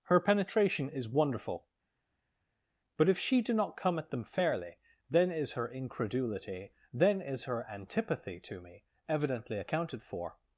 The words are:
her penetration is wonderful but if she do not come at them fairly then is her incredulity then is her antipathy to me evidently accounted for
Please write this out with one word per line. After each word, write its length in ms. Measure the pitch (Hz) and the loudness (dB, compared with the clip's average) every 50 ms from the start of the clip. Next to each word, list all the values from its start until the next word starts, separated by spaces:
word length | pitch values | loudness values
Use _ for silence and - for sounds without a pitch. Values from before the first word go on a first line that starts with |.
| _ | _
her 160 | - 180 175 | 6 4 6
penetration 680 | - 202 208 202 190 - - 220 202 190 - - 139 135 | 6 6 4 4 2 2 4 4 4 4 2 0 -4 -2
is 180 | 139 139 120 | -2 -4 -4
wonderful 600 | 110 117 143 151 143 123 - - - 90 85 _ _ _ _ _ _ _ _ _ _ _ _ _ _ _ _ _ _ _ _ _ _ _ _ _ _ _ | 0 2 2 4 4 0 -2 -2 -4 -6 -6 _ _ _ _ _ _ _ _ _ _ _ _ _ _ _ _ _ _ _ _ _ _ _ _ _ _ _
but 140 | - 156 180 | 2 4 4
if 80 | 185 - | 4 2
she 240 | - - 262 247 | 0 2 2 2
do 120 | 226 - 233 | 2 2 2
not 220 | 214 202 175 - | 2 0 0 -4
come 220 | - - 185 175 165 | -2 -2 0 0 0
at 120 | 147 _ | -4 _
them 140 | - 123 110 | -6 -6 -6
fairly 540 | - - - 185 165 131 95 87 85 - _ _ _ _ _ _ _ | -4 -2 0 2 2 0 0 -4 -8 -12 _ _ _ _ _ _ _
then 200 | 131 170 180 185 | 4 4 4 4
is 220 | 170 160 147 120 | 0 -2 -2 -2
her 180 | - 127 117 123 | -2 -4 -4 -4
incredulity 1000 | - 131 131 120 - - 120 101 120 131 131 113 104 95 - 107 95 92 98 - _ _ _ _ - | -4 -6 -8 -6 -4 -4 -4 -2 0 -2 0 0 -2 -4 -6 -6 -8 -8 -10 -12 _ _ _ _ 0
then 260 | 123 170 202 202 190 | 4 4 4 4 0
is 240 | 156 139 131 120 - | -4 -6 -6 -6 -4
her 240 | 131 123 113 - - | -4 -4 -4 -4 -6
antipathy 720 | 107 101 98 - - 220 220 - 160 - - 101 90 87 | -10 -10 -10 -4 -4 -4 -2 -2 -4 -4 -4 -10 -10 -10
to 220 | - - 110 90 | -10 -10 -10 -10
me 220 | 90 87 90 104 _ _ _ _ _ - | -12 -14 -18 -20 _ _ _ _ _ -4
evidently 500 | 156 151 147 135 131 117 107 - 110 101 | -2 -2 0 -2 -2 -6 -4 -6 -6 -6
accounted 440 | 101 - 151 160 170 156 - 110 | -4 -2 -2 -2 -2 -4 -8 -12
for 360 | - - - 90 85 82 - _ _ _ _ | -10 -8 -8 -6 -6 -8 -10 _ _ _ _